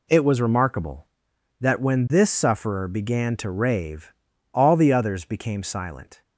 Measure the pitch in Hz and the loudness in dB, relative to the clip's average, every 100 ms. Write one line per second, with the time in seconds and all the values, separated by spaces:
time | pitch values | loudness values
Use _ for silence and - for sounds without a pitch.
0 | _ 160 143 127 117 120 131 - 80 69 | _ 4 4 2 2 2 2 0 -8 -12
1 | _ _ _ _ _ _ 127 127 135 131 | _ _ _ _ _ _ -2 0 0 0
2 | 123 165 208 - 135 110 113 98 92 104 | 2 2 2 2 0 0 -4 -4 -4 -6
3 | 104 120 120 113 107 92 123 107 80 78 | -4 -4 -2 -4 -6 -2 -2 -2 -6 -12
4 | - _ _ _ _ 123 139 165 151 127 | -16 _ _ _ _ 2 4 6 4 4
5 | 107 92 - 107 117 101 98 101 90 67 | 0 -4 -6 -8 -6 -8 -8 -8 -10 -12
6 | - - _ | -18 -20 _